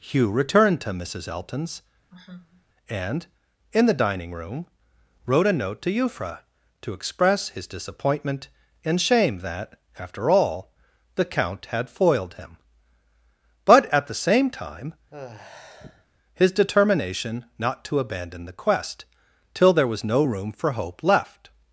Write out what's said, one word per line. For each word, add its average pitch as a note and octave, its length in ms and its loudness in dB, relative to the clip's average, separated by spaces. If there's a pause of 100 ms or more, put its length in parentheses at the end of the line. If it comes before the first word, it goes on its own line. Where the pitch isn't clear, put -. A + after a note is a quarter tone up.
Hugh A#2+ 280 2
returned D#3+ 500 2
to G2+ 120 -6
Missus F2 340 -8
Elton's, G#2+ 560 -8 (1040)
and, G#2+ 380 -6 (480)
in A#3 140 4
the D#3+ 120 2
dining F#2+ 320 -2
room, F2 360 -10 (580)
wrote D3 200 2
a G#3 60 2
note G#2+ 300 -2
to F3 80 -4
Euphra, G3+ 500 -4 (400)
to G#2+ 140 -8
express - 560 0
his - 180 -10
disappointment, C#3 800 -6 (380)
and E3+ 140 0
shame F3+ 400 2
that, F2+ 380 -10 (200)
after G2 320 -6
all, A2 420 0 (440)
the F3+ 100 0
count G2 400 -4
had A#2 240 -4
foiled A#2+ 460 0
him; F2 200 -16 (1080)
but, C4 280 10
at C#3+ 140 2
the - 160 -8
same B3+ 260 2
time, F2 440 -12 (1400)
his F#3 180 2
determination C3+ 920 0 (100)
not A#2+ 280 -2
to D3 140 -2
abandon F2+ 460 -6
the F2 160 -16
quest, - 460 -2 (480)
till F#3 180 6
there D3+ 140 4
was A2 180 -4
no B2 180 2
room G#2+ 300 -2
for D3 220 -4
hope F2+ 280 -6
left. - 480 0 (240)